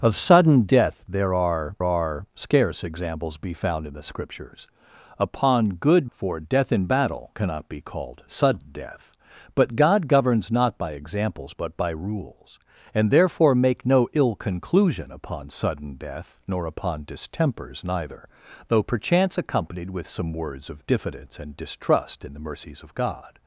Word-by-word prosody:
Of 115 Hz, -2 st, +3 dB
sudden 160 Hz, -8 st, +8 dB
death 95 Hz, -, +3 dB
there 95 Hz, 0 st, -1 dB
are 85 Hz, -1 st, -1 dB
are 85 Hz, -4 st, -1 dB
scarce -, -, +1 dB
examples 80 Hz, -2 st, -6 dB
be 85 Hz, +3 st, -7 dB
found 80 Hz, -2 st, -3 dB
in 75 Hz, -, -12 dB
the 75 Hz, +1 st, -14 dB
Scriptures -, -, -11 dB, 0.5 s
upon 125 Hz, -5 st, +2 dB
good 145 Hz, -, +4 dB
for 90 Hz, -8 st, -5 dB
death 130 Hz, -, +1 dB
in 95 Hz, -2 st, +2 dB
battle 130 Hz, +2 st, 0 dB
cannot 80 Hz, -7 st, -4 dB
be 75 Hz, -, -9 dB
called -, -, -10 dB
sudden -, -, +1 dB
death; -, -, -13 dB, 0.4 s
but 120 Hz, -, +3 dB
God 165 Hz, -, +5 dB
governs 125 Hz, -6 st, +3 dB
not 120 Hz, -1 st, +2 dB
by 85 Hz, -4 st, -4 dB
examples 85 Hz, +10 st, -5 dB
but -, -, -7 dB
by 85 Hz, -, -1 dB
rules, 95 Hz, +5 st, -9 dB, 0.4 s
and 110 Hz, -1 st, +3 dB
therefore 165 Hz, -6 st, +6 dB
make 125 Hz, 0 st, +2 dB
no 130 Hz, -1 st, +5 dB
ill 130 Hz, -7 st, +3 dB
conclusion 165 Hz, -, 0 dB
upon -, -, -10 dB
sudden 75 Hz, -3 st, -4 dB
death -, -, -12 dB
nor 90 Hz, -3 st, -3 dB
upon 80 Hz, -1 st, -5 dB
distempers 140 Hz, -, -4 dB
neither, 90 Hz, -5 st, -5 dB, 0.4 s
though 110 Hz, -2 st, +4 dB
perchance 175 Hz, -, +1 dB
accompanied 90 Hz, -, -3 dB
with 90 Hz, -3 st, -7 dB
some 80 Hz, -2 st, -5 dB
words 75 Hz, -3 st, -8 dB
of 75 Hz, -, -15 dB
diffidence -, -, -3 dB
and 75 Hz, 0 st, -11 dB
distrust -, -, -1 dB
in 70 Hz, -, -11 dB
the 75 Hz, +2 st, -12 dB
mercies 75 Hz, -, -10 dB
of -, -, -21 dB
God. -, -, -5 dB
95 Hz, 155 wpm, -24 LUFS, 80-125 Hz, 0.5 s, sudden